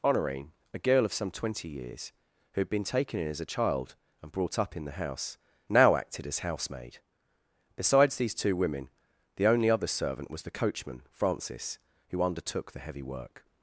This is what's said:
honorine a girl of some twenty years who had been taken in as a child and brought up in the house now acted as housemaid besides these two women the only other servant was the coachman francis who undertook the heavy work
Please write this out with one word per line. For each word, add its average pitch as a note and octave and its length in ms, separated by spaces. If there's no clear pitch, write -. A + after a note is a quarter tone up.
honorine D2+ 480
a F#2 60
girl B2+ 260
of G2+ 80
some G2 160
twenty G#2+ 400
years B1 420
who G2 80
had F#2+ 80
been G#2 140
taken B2 360
in D#2+ 80
as D2+ 120
a D#2+ 60
child D2+ 500
and D2+ 100
brought F#2 260
up G#2 180
in D#2 100
the C#2+ 60
house D2 460
now A2 280
acted - 300
as D2 140
housemaid C#2 580
besides C#3 400
these A#2 180
two G2 200
women D2 360
the F#2+ 100
only A2+ 220
other G#2+ 180
servant C#2 440
was D#2 120
the - 80
coachman C2 600
francis - 680
who F2+ 120
undertook F2 500
the - 60
heavy C#2 240
work C2 420